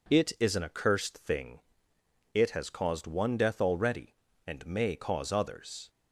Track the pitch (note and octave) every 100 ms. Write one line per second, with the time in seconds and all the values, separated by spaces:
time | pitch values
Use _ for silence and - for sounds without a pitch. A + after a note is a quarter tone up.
0 | - D3+ D#3+ - A2+ G2 D#2+ - A2 G2+
1 | - - - D2+ B1 - _ _ _ _
2 | _ _ _ G#2 A2+ F2 C#2 - F2+ E2
3 | D#2+ E2 A2 A#2+ A2 - F#2+ F2 A#2 G#2+
4 | A#1+ _ _ _ - C#2+ E2 F#2+ A#2 D#2+
5 | - E2 C#2+ G2+ F#2 - - - - _
6 | _